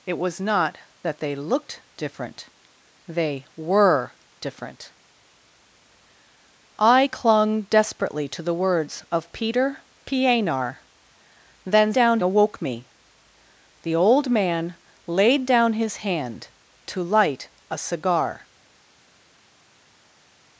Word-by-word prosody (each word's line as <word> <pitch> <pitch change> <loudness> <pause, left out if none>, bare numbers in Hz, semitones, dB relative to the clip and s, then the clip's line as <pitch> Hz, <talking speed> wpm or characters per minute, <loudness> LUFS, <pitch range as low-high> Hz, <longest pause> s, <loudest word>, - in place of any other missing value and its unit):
It 180 -2 -4
was 180 +1 -4
not 205 0 0 0.3
that 155 -4 -4
they 145 -2 -4
looked 250 - -4 0.2
different; - - -9 0.6
they 155 -5 -3
were 190 +6 +3 0.3
different. - - -11 1.9
I 250 +5 +7
clung 220 -5 +2
desperately 200 -7 0
to 170 - -8
the 170 +1 -2
words 175 -4 -1
of 170 0 -3
Peter 250 +5 -1 0.3
Pienaar. 225 - 0 0.9
Then 215 +2 +4
down 235 -2 +4
awoke 210 +3 +2
me. 125 -5 -6 0.9
The 165 0 -2
old 250 - +4
man 175 -6 0 0.3
laid 220 +10 +3
down 235 -3 +4
his 220 -1 -3
hand 160 - -5 0.4
to 185 - -5
light 180 -6 +1 0.2
a - - -5
cigar. - - -2
195 Hz, 100 wpm, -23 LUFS, 165-225 Hz, 1.9 s, I